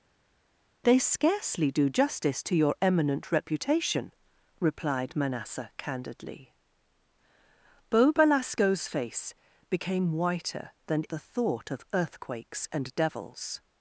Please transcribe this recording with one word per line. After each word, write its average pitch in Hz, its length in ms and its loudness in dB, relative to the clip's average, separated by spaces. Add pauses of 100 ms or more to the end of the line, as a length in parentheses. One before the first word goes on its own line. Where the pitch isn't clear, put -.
(840)
"They 247 140 6
scarcely 294 720 0
do 143 180 4
justice 202 540 0
to 180 120 0
your 151 260 4
eminent 160 500 2
reputation," 156 800 0 (460)
replied 143 560 -2
Manasseh 127 640 -4
candidly. 131 760 -10 (1400)
Beau 247 220 6
Belasco's 254 760 2
face - 460 -6 (360)
became 185 420 0
whiter 170 600 -4 (160)
than 156 200 0
the 160 100 -6
thought 170 520 -4
of - 240 -8
earthquakes - 760 -6
and 131 240 -4
devils. - 680 -4 (180)